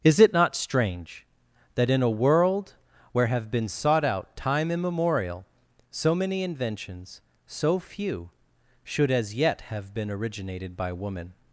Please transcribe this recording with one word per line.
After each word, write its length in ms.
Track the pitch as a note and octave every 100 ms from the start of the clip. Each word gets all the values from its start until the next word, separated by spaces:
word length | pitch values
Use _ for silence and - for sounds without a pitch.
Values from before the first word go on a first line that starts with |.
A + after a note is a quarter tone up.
Is 160 | D#3 D3+
it 140 | G#3+
not 220 | E3+ E3+
strange, 720 | - - C3+ G#2+ F2 E2 - _ _ _ _ _
that 160 | - B2
in 100 | C3
a 80 | A#2+
world 640 | G#2+ C3 D#3+ F3+ G3 G3 _ _ _ _
where 160 | B2 A#2
have 240 | B2 A2
been 160 | A#2 A2
sought 380 | - D3+ D#3
out 320 | C#3+ F#2+ - -
time 340 | C3 D3 D#3+
immemorial 760 | E3+ F3 E3+ E3+ C#3+ F2+ F2 - _ _ _ _
so 240 | - D#3
many 300 | E3+ F#3+ F#3+
inventions, 760 | F#3 C#3+ A#2+ G#2 - F2+ F#2 - _ _ _
so 320 | - D3+ F3+
few 500 | - - G3+ G2 F2 _ _ _ _ _
should 260 | - - C#3+
as 240 | B2+ G#2
yet 280 | A2 D#3 -
have 300 | - A2 G2
been 160 | G#2+ G#2+
originated 680 | G2+ A2+ G#2 F#2+ F#2 F#2 F2+
by 160 | F2+
woman? 400 | F2+ G2+ F#2 F2 - _